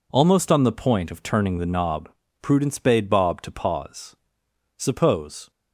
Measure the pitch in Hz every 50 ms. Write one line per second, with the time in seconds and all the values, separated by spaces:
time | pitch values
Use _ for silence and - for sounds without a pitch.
0 | _ _ - 131 151 175 196 180 - - 165 147 135 120 113 - - 131 117 98
1 | 87 - 85 - _ - - 107 101 95 90 85 87 87 90 90 87 85 78 78
2 | 80 - _ _ _ _ _ _ - - 143 139 143 143 - - _ 131 117 113
3 | 104 95 107 98 92 87 82 - - - - - - 95 82 73 71 - - -
4 | - - _ _ _ _ _ _ _ _ _ _ _ _ _ _ - 139 127 -
5 | 170 156 107 82 76 73 - - - _ _ _ _ _